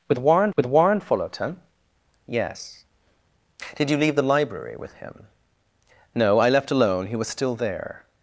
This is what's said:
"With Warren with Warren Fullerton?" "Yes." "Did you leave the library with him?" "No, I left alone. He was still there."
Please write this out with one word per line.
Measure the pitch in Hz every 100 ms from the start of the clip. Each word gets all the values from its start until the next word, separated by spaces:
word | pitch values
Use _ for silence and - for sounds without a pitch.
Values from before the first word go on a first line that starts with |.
| _
"With | 127
Warren | 135 170 208
with | 170
Warren | 123 147 175 208
Fullerton?" | - 107 82 - 117 180 _ _ _ _ _ _ -
"Yes." | 120 98 - - - _ _ _ _ _ _ _ - - -
"Did | 143
you | 147
leave | 151
the | 143
library | 135 143 147 87 58 57
with | -
him?" | - - - - _ _ _ _ _ _ _ _
"No, | 117 107 107
I | 117
left | 135 135
alone. | 135 110 92 95
He | 113
was | 113
still | - 131
there." | 117 117 87 - - _ _